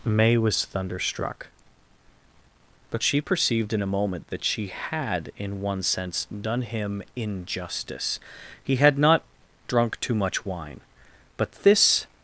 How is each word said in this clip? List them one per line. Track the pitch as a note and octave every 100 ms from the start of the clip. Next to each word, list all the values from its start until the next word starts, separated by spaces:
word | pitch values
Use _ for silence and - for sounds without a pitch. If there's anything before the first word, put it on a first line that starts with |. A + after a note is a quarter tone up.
May | A#2 G#2+ A2+ A#2
was | A2+ - -
thunderstruck. | G2 F#2 F#2+ - - F#2+ - - _ _ _ _ _ - _ _ - _ _ _ _ _
But | A#2
she | - C#3+
perceived | - F3+ - A2+ G#2+
in | G#2+
a | G2 G2
moment | G2+ F2+ -
that | F#2
she | - - G2 - -
had, | D#3+ B2+ F2+ D#2+ -
in | G2+ G2
one | G2 G2
sense, | F#2 - F#2 - -
done | G2+ A2 A#2+
him | A#2 A2+ G#2 G2+ -
injustice | - G#2+ F#2+ F2+ F#2 F2+ - - B1+ - - - - - -
he | - B2+
had | D3 C#3
not | D3+ D#3+ - _ _ _ -
drunk | B2 A#2 -
too | -
much | A2 F#2+ - G2
wine. | F2 D2+ C2 _ _ - - _ -
But | G#2+ -
this | G3 G#3 - - - _